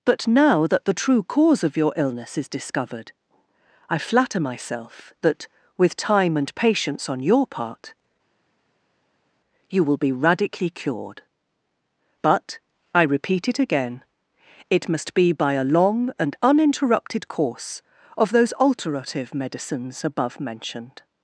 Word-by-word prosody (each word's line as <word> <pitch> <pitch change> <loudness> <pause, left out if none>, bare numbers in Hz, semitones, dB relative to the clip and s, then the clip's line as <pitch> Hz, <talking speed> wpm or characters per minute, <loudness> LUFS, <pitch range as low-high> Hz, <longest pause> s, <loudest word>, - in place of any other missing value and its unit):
But 245 -2 +1
now 250 - +6
that - - 0
the 195 - +1
true 255 -5 +2
cause 295 - +3
of 160 -3 -1
your 155 -1 +2
illness 130 -6 -4
is 150 - -4
discovered, 125 -4 -6 0.8
I - - -1
flatter 245 -4 +1
myself 120 -4 -8
that, - - 0 0.3
with 180 -3 +3
time 190 -7 +2
and 140 -1 -3
patience 205 -11 0
on 135 -2 -5
your 225 - +4
part, 445 - -10 1.8
you 185 -2 +2
will 145 -1 +2
be 140 -1 0
radically 175 +6 +1
cured; 170 - -8 1.0
but, 455 - +1 0.4
I 175 - +7
repeat 170 - 0
it 245 - -4
again, 135 - -1 0.7
it 180 - +1
must 160 -4 -3
be 175 -2 +4
by 140 -2 +1
a 135 -1 0
long 195 - +3
and 150 -3 -2
uninterrupted 275 -5 +3
course - - -4 0.3
of 225 -1 +2
those 235 -1 +4
alterative 150 - -1
medicines 130 +1 -6
above 125 -5 -4
mentioned. 115 +2 -10
165 Hz, 135 wpm, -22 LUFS, 140-225 Hz, 1.8 s, I